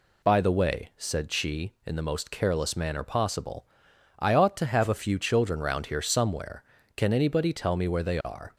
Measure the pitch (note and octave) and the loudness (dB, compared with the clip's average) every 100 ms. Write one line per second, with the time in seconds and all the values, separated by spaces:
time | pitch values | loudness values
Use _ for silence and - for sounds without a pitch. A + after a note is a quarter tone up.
0 | _ _ - G#2 F#2+ F#2 F2 - - _ | _ _ 4 4 4 4 2 0 -8 _
1 | - D#2+ D2+ - D#2 D2+ F#2 _ - D#2+ | -4 -4 -2 -4 -2 -4 -6 _ -8 -4
2 | D#2 D2+ - - G#2 D#2+ D2+ - D#2+ D2 | -2 -4 -6 -2 0 0 -2 -2 -4 -4
3 | D2 A#2+ G#2+ - - - _ _ _ _ | -4 -2 -2 -4 -8 -12 _ _ _ _
4 | _ - G2+ B2+ G3 - D3 A#2 A2 G#2 | _ -2 2 4 4 2 0 2 2 0
5 | - F#2+ - A#2 A2 D#2+ C#2+ C#2 D2 D2+ | 0 -2 2 2 2 -2 -2 -2 -2 -4
6 | - - A2+ D#2+ - - _ _ _ - | 0 0 0 -2 -8 -14 _ _ _ -2
7 | G#2 A#2+ D3 D#3+ E3 - F#2 F2+ F2+ E2+ | 2 2 2 2 0 0 0 0 0 0
8 | E2+ F2 - - - | 0 -2 -4 -10 -14